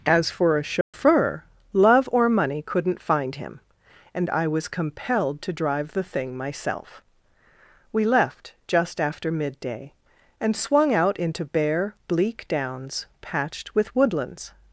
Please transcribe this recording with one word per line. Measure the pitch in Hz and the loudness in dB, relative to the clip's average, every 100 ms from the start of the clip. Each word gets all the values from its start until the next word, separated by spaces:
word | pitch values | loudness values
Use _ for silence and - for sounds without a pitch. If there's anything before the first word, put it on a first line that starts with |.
As | - 170 160 | 4 2 2
for | - 175 151 | 0 2 2
a | |
chauffeur, | 143 - - - 269 330 117 151 - _ _ | -2 -4 -4 2 4 6 2 -2 -14 _ _
love | 196 208 247 254 | 4 6 6 4
or | 240 233 | 2 2
money | 220 139 151 | 2 0 -4
couldn't | - 185 170 175 | -2 -2 0 -4
find | - 151 131 | 0 0 0
him, | 135 76 - _ _ _ - - | -6 -12 -14 _ _ _ -20 -12
and | - 180 | -4 -2
I | 156 160 | 0 0
was | 156 - | -2 -4
compelled | - 156 - - 247 143 147 | -6 -6 -6 -2 -2 0 -4
to | - | -8
drive | 160 156 143 151 | -4 -2 -2 -4
the | 190 | -6
thing | 180 139 131 | -4 -6 -6
myself. | 127 135 - - - 82 - _ _ _ _ _ _ _ _ _ | -6 -8 -6 -6 -6 -10 -20 _ _ _ _ _ _ _ _ _
We | 220 | -2
left | 214 247 139 - - _ - | 2 4 2 -2 -20 _ 0
just | 170 170 - | 2 2 -2
after | 147 - 165 | -2 -2 -4
midday | 160 143 127 131 113 139 _ _ _ _ _ | -2 -4 -4 -8 -8 -12 _ _ _ _ _
and | 220 | -2
swung | 214 - 285 302 | -2 2 2 4
out | 196 180 - | 4 2 0
into | 170 - | -4 -4
bare | 151 160 151 160 202 - - | -2 0 2 0 -2 -8 -4
bleak | 170 208 226 - | 0 0 -4 -4
downs | 151 131 131 135 - - _ | -2 -2 -6 -10 -10 -12 _
patched | - 156 143 - - | -6 -4 -4 -8 -4
with | 214 214 | -2 0
woodlands. | 254 269 156 127 - - - _ | 2 2 2 -4 -10 -18 -20 _